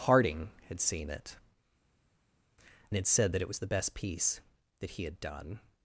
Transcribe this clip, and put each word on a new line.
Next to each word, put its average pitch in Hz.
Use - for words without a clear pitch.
Harding 95
had -
seen 76
it, -
had 95
said 101
that 95
it 87
was -
the 101
best 98
piece -
that 95
he -
had 80
done. 76